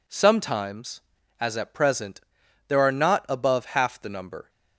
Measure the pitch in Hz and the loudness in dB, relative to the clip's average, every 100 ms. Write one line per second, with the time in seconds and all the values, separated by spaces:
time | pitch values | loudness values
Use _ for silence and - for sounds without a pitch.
0 | _ - 202 220 - 113 101 104 120 - | _ 4 4 4 0 -4 -4 -10 -14 -18
1 | _ _ _ _ 117 110 - - 147 123 | _ _ _ _ -4 -4 -8 0 0 0
2 | 104 - _ _ _ _ _ 139 135 135 | -8 -12 _ _ _ _ _ 2 2 2
3 | 160 196 - 131 131 127 - 139 127 - | 2 0 -2 -2 0 0 0 0 0 -4
4 | 104 98 92 78 - _ _ | -10 -10 -10 -14 -16 _ _